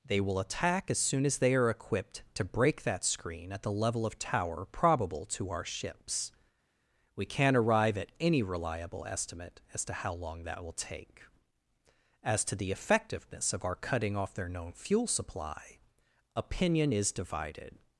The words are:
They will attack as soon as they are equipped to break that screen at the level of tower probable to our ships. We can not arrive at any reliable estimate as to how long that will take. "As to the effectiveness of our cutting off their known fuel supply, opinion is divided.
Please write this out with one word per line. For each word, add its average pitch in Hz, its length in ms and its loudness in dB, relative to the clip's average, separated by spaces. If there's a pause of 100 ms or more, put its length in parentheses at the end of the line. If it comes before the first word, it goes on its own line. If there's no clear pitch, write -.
They 101 180 2
will 95 180 2
attack 175 500 0
as 127 100 2
soon 139 260 2
as 135 120 2
they 127 180 4
are 123 140 6
equipped - 540 -4 (120)
to - 80 -2
break 120 400 2
that 98 200 -2
screen 85 480 -4
at 98 120 -6
the 107 80 -2
level 110 340 2
of - 140 -4
tower 87 460 -2
probable 104 600 2
to 95 240 -4
our 85 140 -4
ships. - 640 -6 (840)
We 98 100 -2
can 139 280 4
not 127 60 6
arrive 110 380 4
at - 220 -8
any 160 240 4
reliable 85 640 -4
estimate 87 560 -8 (120)
as - 120 -6
to - 80 -6
how 95 200 -4
long 85 300 -6
that 85 200 -6
will 82 100 -8
take. - 500 -10 (1000)
"As 110 220 0
to - 120 -2
the 95 160 -2
effectiveness - 840 0
of 101 100 -6
our 90 120 -2
cutting 107 420 -2
off 98 160 -4
their 90 160 -6
known 87 240 -8
fuel 220 340 0
supply, - 720 -6 (560)
opinion 156 580 2
is 104 200 2
divided. - 680 -6 (220)